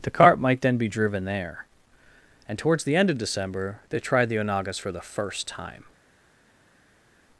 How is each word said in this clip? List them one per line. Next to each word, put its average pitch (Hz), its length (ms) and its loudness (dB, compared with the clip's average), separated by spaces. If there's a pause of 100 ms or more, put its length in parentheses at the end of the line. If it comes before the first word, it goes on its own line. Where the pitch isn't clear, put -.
The - 80 -4
cart - 300 8
might 127 200 2
then 123 160 2
be 117 100 0
driven 104 380 -2
there, 95 340 -6 (880)
and 107 100 -6
towards 156 260 0
the 143 120 0
end 190 140 4
of 139 80 0
December 98 600 -4 (120)
they 117 100 -4
tried 123 300 2
the 113 60 -2
onagas 98 440 -2
for 101 140 -8
the 85 80 -8
first - 480 -8
time. - 380 -14 (1500)